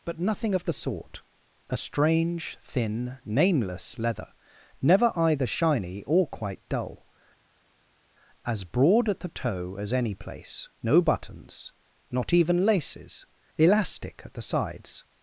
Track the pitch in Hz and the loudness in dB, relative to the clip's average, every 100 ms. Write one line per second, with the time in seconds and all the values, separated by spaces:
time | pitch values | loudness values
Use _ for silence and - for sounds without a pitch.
0 | - 156 185 208 220 190 - - 139 95 | -8 -2 -2 0 0 0 0 -4 -4 -6
1 | - - _ _ _ _ - 127 120 - | -8 -16 _ _ _ _ -4 0 0 2
2 | 151 165 165 170 - - - 131 110 110 | 2 4 2 -2 -8 -12 -4 -2 0 -2
3 | 123 131 - 113 185 165 98 90 - - | -4 -8 -2 2 4 4 0 -4 -8 -2
4 | 117 107 - _ _ - - - 135 196 | -2 -4 -10 _ _ -20 -20 -2 4 4
5 | 233 - 165 147 127 - 165 135 87 95 | 4 2 2 2 0 0 2 2 -2 -8
6 | - 170 170 - 101 95 _ 127 92 - | 0 2 2 -4 -6 -6 _ -6 -6 -10
7 | _ _ _ _ _ _ _ _ _ _ | _ _ _ _ _ _ _ _ _ _
8 | _ _ _ _ 120 110 90 120 143 220 | _ _ _ _ -4 -4 -2 2 4 4
9 | 220 180 170 - 123 92 90 98 101 127 | 2 -4 -6 -4 -2 -2 -4 -4 -2 0
10 | 117 98 - - - - - _ 113 156 | 0 -4 -10 -10 -10 -10 -10 _ 4 4
11 | 160 110 - 85 - - - _ _ _ | 4 0 -4 -14 -12 -10 -12 _ _ _
12 | _ 123 120 175 160 175 202 196 - - | _ -4 2 4 4 4 4 2 0 -4
13 | 78 - - _ _ - 165 208 190 - | -6 -10 -10 _ _ 4 4 6 2 -2
14 | - - - - - 151 92 80 - - | -6 -12 -14 -8 -2 0 -2 -6 -10 -10
15 | - _ | -12 _